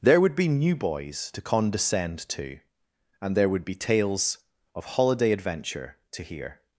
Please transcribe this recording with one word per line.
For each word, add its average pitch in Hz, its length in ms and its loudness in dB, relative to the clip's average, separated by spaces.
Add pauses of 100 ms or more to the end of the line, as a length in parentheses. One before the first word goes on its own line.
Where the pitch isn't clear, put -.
There 135 160 8
would 180 160 2
be 180 120 2
new 156 280 2
boys 73 580 -6
to 101 80 -8
condescend 101 880 0
to, 69 300 -10 (640)
and 98 160 0
there 101 100 6
would 95 160 0
be 92 120 -6
tales 101 640 0 (340)
of 87 100 -8
holiday 127 480 2
adventure 85 680 -4 (140)
to 90 120 -12
hear. 67 380 -12 (160)